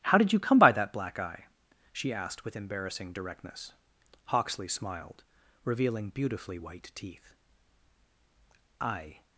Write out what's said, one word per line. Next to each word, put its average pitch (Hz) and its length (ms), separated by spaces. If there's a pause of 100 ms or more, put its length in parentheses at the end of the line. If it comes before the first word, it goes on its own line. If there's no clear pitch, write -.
"How - 140
did 208 160
you 214 60
come 269 200
by 156 120
that 104 220
black 95 260
eye?" 85 260 (480)
she - 180
asked 98 320
with 110 120
embarrassing 98 580
directness. 90 600 (520)
Hawksley 117 420
smiled, 87 560 (400)
revealing 117 460
beautifully 110 480
white 85 400
teeth. - 400 (1400)
"I 87 440 (160)